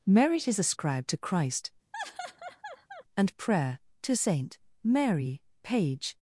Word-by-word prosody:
Merit 275 Hz, +10 st, +6 dB
is 235 Hz, -4 st, +2 dB
ascribed 145 Hz, -7 st, +1 dB
to 165 Hz, -, +1 dB
Christ, 150 Hz, -5 st, -1 dB, 1.5 s
and 195 Hz, -2 st, +2 dB
prayer 145 Hz, -, 0 dB, 0.2 s
to 260 Hz, -, +1 dB
Saint 185 Hz, -, 0 dB, 0.2 s
Mary, 210 Hz, -, +2 dB, 0.2 s
page. 170 Hz, -, -1 dB
185 Hz, 105 wpm, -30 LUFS, -, 1.5 s, Merit